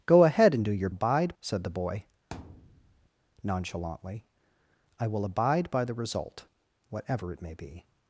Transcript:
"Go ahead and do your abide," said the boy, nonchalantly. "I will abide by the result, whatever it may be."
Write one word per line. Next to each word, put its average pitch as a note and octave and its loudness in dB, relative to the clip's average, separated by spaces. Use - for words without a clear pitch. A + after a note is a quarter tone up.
"Go F3 10
ahead E3+ 6
and A2 2
do G#2+ 0
your F#2+ 0
abide," B2+ 0
said F#2+ -6
the F#2 -6
boy, F2+ -6
nonchalantly. F#2 -8
"I A#2 -2
will G#2+ -2
abide B2+ 0
by B2+ -2
the A#2+ -8
result, A2+ -8
whatever G#2+ -6
it - -12
may E2 -12
be." D#2+ -16